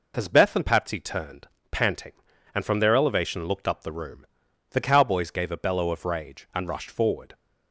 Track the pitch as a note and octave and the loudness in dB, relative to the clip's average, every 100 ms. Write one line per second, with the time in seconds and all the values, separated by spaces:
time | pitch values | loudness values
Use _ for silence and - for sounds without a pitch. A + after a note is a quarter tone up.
0 | _ - F#2 B2 G3+ - - A2+ - F#2 | _ -8 4 6 6 2 2 0 0 -10
1 | - F#2+ D2 C2+ - _ _ - A2 F2+ | -6 -6 -8 -14 -20 _ _ -2 -2 -2
2 | - _ _ _ _ G2+ F#2+ G#2 G#2+ A#2+ | -12 _ _ _ _ -6 -2 2 4 4
3 | D3 G2 E2+ F#2 E2+ G2 - F2 E2 D#2+ | 2 0 -2 -6 -4 -2 -2 -4 -6 -8
4 | D2+ - _ _ _ _ _ C3 B2+ C#3 | -10 -12 _ _ _ _ _ -4 4 4
5 | A#2+ F#2 F2 - F2 E2+ F#2+ F#2 F2 E2+ | 4 0 -2 -4 -6 -4 -2 0 -2 -2
6 | F2+ E2 C#2+ - - F#2 F2+ - - - | -4 -4 -6 -18 -10 -8 -6 -8 -8 -2
7 | A2+ D#2 - - _ _ _ | -2 -2 -10 -20 _ _ _